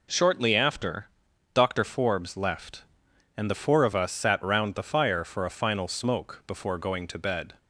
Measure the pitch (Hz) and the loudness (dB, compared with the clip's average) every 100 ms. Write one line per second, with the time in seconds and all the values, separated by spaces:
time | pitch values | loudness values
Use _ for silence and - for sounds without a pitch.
0 | _ - 175 - 120 107 143 - 92 82 | _ 2 2 4 4 4 4 0 -6 -6
1 | - _ _ _ _ - 123 - 104 - | -12 _ _ _ _ 4 4 4 -2 0
2 | 120 98 90 - 95 85 - - _ _ | 0 0 -4 -2 -2 -2 -10 -18 _ _
3 | _ _ _ - 107 98 - 156 123 98 | _ _ _ -6 -2 -2 4 4 4 2
4 | 90 - 113 101 92 107 107 95 - 156 | -2 0 0 0 2 2 2 -4 -2 0
5 | 135 87 82 - 90 - 113 104 90 - | 2 0 -4 -4 -4 -2 -2 -2 -4 -4
6 | 120 113 - - - 95 104 90 101 92 | -2 -2 -6 -18 -12 -8 -4 -4 -2 -4
7 | 87 - 98 85 76 - | -6 -6 -4 -4 -6 -16